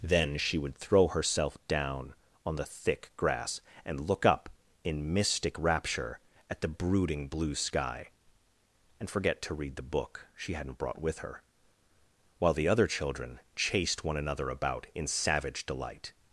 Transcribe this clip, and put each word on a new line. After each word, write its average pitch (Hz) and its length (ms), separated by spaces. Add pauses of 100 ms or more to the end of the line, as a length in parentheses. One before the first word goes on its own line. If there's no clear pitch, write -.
Then 82 360
she - 200
would 71 180
throw 95 320
herself 78 500 (100)
down 67 460 (320)
on 80 100
the 73 100
thick - 520
grass 65 440 (240)
and 69 140 (100)
look 98 160
up 92 240 (340)
in 76 300
mystic 98 440
rapture 76 640 (300)
at - 120
the - 60
brooding 82 600
blue 78 280
sky 65 540 (920)
and 95 100
forget 95 320
to - 120
read 73 220
the - 80
book - 520
she - 180
hadn't 69 240
brought 65 240
with 80 180
her, - 240 (960)
while 85 140
the 78 140
other 107 200
children 64 520 (160)
chased - 480
one 78 140
another 71 320
about 65 460
in 78 120
savage 69 580
delight. 64 480 (200)